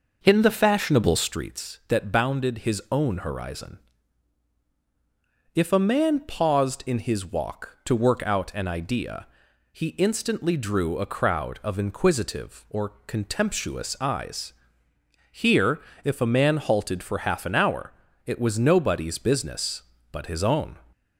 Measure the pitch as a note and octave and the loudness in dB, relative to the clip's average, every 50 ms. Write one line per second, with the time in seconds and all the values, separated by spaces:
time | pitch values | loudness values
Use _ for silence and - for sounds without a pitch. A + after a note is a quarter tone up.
0 | _ _ _ _ _ G3 G3+ G#3+ A3 G#3+ G#3+ - G#3+ G#3 G#3 G3 - - D3+ B2 | _ _ _ _ _ 6 6 8 4 4 4 4 2 2 2 0 0 2 2 4
1 | G2 F2+ D#2+ - - - - E2 B1+ G#1 - - - - - - _ _ A#2 G#2 | 4 4 2 2 -2 -4 -6 -8 -8 -8 -10 -12 -12 -12 -16 -18 _ _ -2 -2
2 | - G#2 F#2 A2+ A#2+ C3 C#3 C#3 B2+ B2+ A#2+ G#2+ - A#2 G#2+ F#2+ - _ - C#3 | -2 0 0 0 2 2 -2 -2 -2 -2 -4 -2 -2 -2 -2 -2 -4 _ -2 0
3 | D#3 C3 F#2 F2+ - D#2+ C2+ B1 B1 C2 - - - G1+ - - _ _ _ _ | 0 0 -2 -2 -4 -6 -6 -6 -8 -10 -10 -12 -12 -14 -18 -20 _ _ _ _
4 | _ _ _ _ _ _ _ _ _ _ _ _ _ _ _ _ _ _ _ _ | _ _ _ _ _ _ _ _ _ _ _ _ _ _ _ _ _ _ _ _
5 | _ _ _ _ _ _ _ _ _ _ _ D#3+ E3+ - G3 F#3+ F#3+ G3+ A#3+ C#4+ | _ _ _ _ _ _ _ _ _ _ _ 0 2 4 4 4 4 4 4 2
6 | D#4 D#4+ D4+ C#4 D4 - - - E3+ D#3+ D3 C#3 C3+ C3 C3 - - C3 B2 A2+ | 2 2 2 0 -2 -6 -2 0 2 4 4 4 2 2 -2 -6 -4 -4 -4 -2
7 | - B2+ A2+ G2+ F#2+ E2 E2+ D#2+ B1+ G#1 - _ - - - _ _ - C3 A2 | 0 0 0 0 -2 -4 -4 -4 -4 -4 -8 _ -16 -18 -18 _ _ 0 2 4
8 | A#2 B2 A#2 - - G#2 G2+ G2 F2+ - - G#2 F#2+ F2+ E2+ E2+ E2+ F#2 B2 A#2 | 6 4 4 4 0 0 0 0 -2 -4 -6 -4 -4 -2 -4 -4 -4 -4 -4 -4
9 | C#2 G#1+ G#1 G1+ - _ _ _ _ _ _ _ _ _ _ - E3 D#3+ - - | -4 -6 -8 -12 -14 _ _ _ _ _ _ _ _ _ _ -6 -6 -6 0 0
10 | F#3 G#3+ G#3+ - - - A3 - D#3 E3+ F3 D3 A2+ G2 G#2 G2 F2 D#2+ E2+ - | 0 2 2 -2 -4 -4 -4 -2 0 -2 0 0 -2 0 0 2 2 0 -2 -4
11 | G2+ - - - - G#2+ F2 D#2 C2+ B1 C2 - - G#2+ F#2+ G2+ G#2 G2+ - - | -4 -6 -2 0 0 0 0 0 -4 -6 -10 -6 -6 -6 -4 -2 -4 -4 -2 2
12 | - F#3 E3 B2 F#2 - - C#2 A1+ - - - _ _ - G#2+ G#2 G2 - - | 2 2 2 2 -2 -4 -6 -10 -10 -12 -16 -20 _ _ -6 -6 -6 -6 -8 -14
13 | _ - - A2 G2+ - - - G#3 G#3 - - - E2 C2+ B1 - - - - | _ -6 -6 -6 -4 -4 -2 0 0 0 0 -4 -6 -6 -6 -6 -6 -8 -6 -4
14 | C3 C#3 A#2 D2 G#1+ - - - - - _ _ _ _ _ _ _ _ _ _ | -4 -4 -4 -4 -6 -8 -10 -10 -10 -12 _ _ _ _ _ _ _ _ _ _
15 | _ _ _ _ _ _ _ - - A#3 A3 C3+ F#2+ A2+ D3+ - - - - - | _ _ _ _ _ _ _ 0 2 4 4 4 4 2 0 -2 -8 -20 -20 -6
16 | _ C#3+ C3+ - B2+ A#2 A#2 B2+ C#3 D3 D#3 D3+ - - A2+ G#2 - - F#2+ F2+ | _ -4 -2 0 0 2 4 4 4 4 2 0 2 2 2 2 2 -2 -6 -6
17 | - - G#2 G2 - G2+ F2 - - F2 G2 D3 G3+ F3+ F2 A#1+ - - - _ | -6 -6 -6 -4 -2 -2 -2 -2 -4 -2 0 0 0 0 -2 -4 -10 -14 -20 _
18 | _ _ _ _ _ - A2 - A#2 A#2 G#2 A2 A#2+ C#3+ F3 F#3 C#3+ G#2+ F2 E2+ | _ _ _ _ _ -8 -4 0 0 0 2 4 4 6 6 6 4 2 0 0
19 | D#2+ E2 D#2+ - - A2 C#3+ C3 - D2 B1 - - - - - _ _ _ _ | -2 -6 -6 -2 0 0 0 0 -2 -8 -8 -6 -6 -6 -8 -10 _ _ _ _
20 | _ _ - D2+ - - E2+ D#2+ F#2+ A2 C#3+ D#3 - - - - - _ _ _ | _ _ -12 -12 -8 -6 -4 0 2 2 2 0 -2 -6 -12 -18 -20 _ _ _
21 | _ _ _ | _ _ _